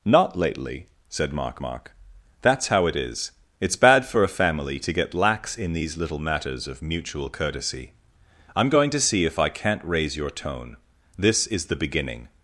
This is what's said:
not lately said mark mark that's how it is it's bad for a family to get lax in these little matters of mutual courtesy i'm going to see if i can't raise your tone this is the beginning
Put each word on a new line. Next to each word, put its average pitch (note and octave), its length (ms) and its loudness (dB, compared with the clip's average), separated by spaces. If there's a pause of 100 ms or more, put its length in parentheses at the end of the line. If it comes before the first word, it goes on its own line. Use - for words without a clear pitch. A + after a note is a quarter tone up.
not E3 340 6
lately C2+ 500 -4 (220)
said C#2+ 240 -2
mark C2 280 -6
mark B1 320 -10 (500)
that's C3 280 2
how F#2+ 180 4
it D2+ 80 0
is B1 380 -4 (260)
it's - 160 0
bad B2+ 300 8
for A2 180 2
a F#2+ 60 4
family D2 500 0
to E2 160 -4
get E2+ 220 0
lax G#2 420 0
in F2+ 160 -4
these D#2+ 240 -2
little D2+ 220 -4
matters D2 480 -4
of C2 160 -10
mutual D#2 440 -4
courtesy C#2 680 -6 (640)
i'm B2 140 4
going D3 220 4
to D3 80 0
see F#2 260 2
if D#2+ 140 -2
i D#2 100 4
can't - 340 -2
raise D#2+ 320 -2
your D2 140 -4
tone B1 480 -10 (400)
this A2 300 2
is G2 200 -4
the D2+ 100 -2
beginning C#2 500 -4 (160)